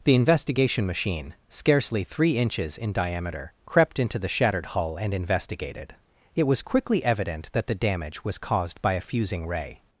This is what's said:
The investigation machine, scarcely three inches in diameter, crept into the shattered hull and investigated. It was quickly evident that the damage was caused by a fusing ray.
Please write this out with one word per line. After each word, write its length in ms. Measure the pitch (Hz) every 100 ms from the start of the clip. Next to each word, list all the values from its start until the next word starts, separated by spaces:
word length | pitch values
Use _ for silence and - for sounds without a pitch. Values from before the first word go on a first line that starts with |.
The 120 | -
investigation 720 | 127 123 165 - 127 135 - 98
machine, 480 | 85 104 82 71 - _
scarcely 560 | - - 143 - 113
three 320 | - - 165
inches 400 | 120 117 - 80
in 160 | - 110
diameter, 600 | 95 90 87 87 78 - _ -
crept 320 | 170 160 -
into 180 | 120 110
the 100 | 90
shattered 400 | - 117 98 -
hull 300 | 95 82 80
and 160 | 104
investigated. 800 | 95 90 92 - - 69 - - - _ _ _
It 140 | - 139
was 160 | 135
quickly 400 | - 262 - 202
evident 480 | 120 107 87 80 -
that 140 | 123 -
the 80 |
damage 500 | 104 107 92 76 -
was 140 | 104 -
caused 420 | - 104 87 -
by 120 | 104
a 80 | 92
fusing 440 | - 120 98 92
ray. 360 | 82 85 67 - _ _